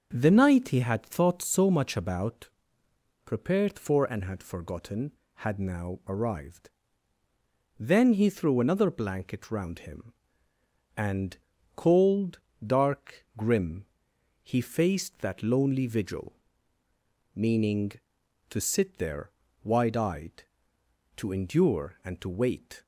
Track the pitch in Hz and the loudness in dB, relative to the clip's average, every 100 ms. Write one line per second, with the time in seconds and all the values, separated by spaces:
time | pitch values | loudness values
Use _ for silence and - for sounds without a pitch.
0 | _ 123 147 208 285 262 - 131 117 113 | _ 2 6 8 8 6 4 0 0 -2
1 | - - 175 175 - - 190 165 131 - | -2 0 0 0 -2 2 4 2 0 -4
2 | 90 90 104 - - _ _ _ _ _ | -4 -2 -4 -6 -20 _ _ _ _ _
3 | _ _ - 110 - 190 202 - - 147 | _ _ -8 -6 0 0 0 -4 0 2
4 | 139 110 95 92 - 92 85 85 - 104 | 2 -2 -6 -8 -10 -10 -8 -10 -6 -8
5 | 143 _ _ - 110 101 95 90 87 92 | -8 _ _ -8 -8 -4 -4 -4 -8 -10
6 | - 98 117 92 71 - - _ _ _ | -8 -4 -4 -6 -12 -20 -20 _ _ _
7 | _ _ _ _ _ _ _ _ 113 202 | _ _ _ _ _ _ _ _ 2 4
8 | 247 202 208 - 160 123 120 196 196 - | 4 4 2 2 0 2 2 2 0 0
9 | 101 95 90 107 - 107 87 85 - 73 | -6 -6 -8 -14 -8 -8 -6 -10 -14 -16
10 | 113 _ _ _ _ _ _ _ _ - | -18 _ _ _ _ _ _ _ _ -6
11 | 104 98 95 - _ _ _ - 165 180 | -2 -2 -4 -10 _ _ _ -2 4 4
12 | 190 196 190 - _ _ 107 127 139 139 | 4 2 -4 -10 _ _ -2 2 2 -2
13 | - - _ 113 110 117 85 87 - _ | -10 -20 _ -6 0 2 0 -8 -16 _
14 | _ _ _ _ - 127 - - 175 190 | _ _ _ _ -4 -4 -2 0 0 0
15 | - _ 101 92 104 127 139 135 127 113 | -6 _ -8 -4 0 0 2 0 -2 -2
16 | 95 82 - _ _ _ _ _ _ _ | -4 -8 -12 _ _ _ _ _ _ _
17 | _ _ _ 98 113 113 107 104 101 - | _ _ _ -4 0 2 2 0 -2 -6
18 | _ _ _ _ _ 107 - - 190 - | _ _ _ _ _ -6 -2 0 -2 -2
19 | 82 73 - _ _ _ 107 117 117 117 | -6 -6 -12 _ _ _ -2 2 2 0
20 | 107 76 82 - _ _ _ _ _ _ | -4 -4 -12 -20 _ _ _ _ _ _
21 | _ - 107 95 92 160 180 90 73 - | _ -10 -6 -4 -2 2 2 0 -6 -12
22 | 92 92 95 90 123 85 _ - | -12 -10 -8 -2 -2 -2 _ -20